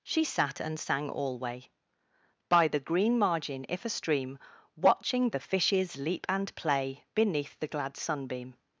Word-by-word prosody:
She 320 - +1
sat 145 - 0
and 155 0 -4
sang 145 0 -1
alway 125 -2 -5 0.8
By 170 -2 +7
the 150 - 0
green 190 - +2
margin 155 -9 0
if 180 +5 -4
a - - -1
stream, 135 -8 -1 0.4
Watching 250 -1 +4
the - - -3
fishes 190 -1 +1
leap 155 +6 -3
and 195 +1 -1
play 135 -3 -1
Beneath 190 -10 0
the 155 - -3
glad 140 -2 -4
sunbeam. 130 -4 -5
155 Hz, 150 wpm, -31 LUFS, 135-190 Hz, 0.8 s, By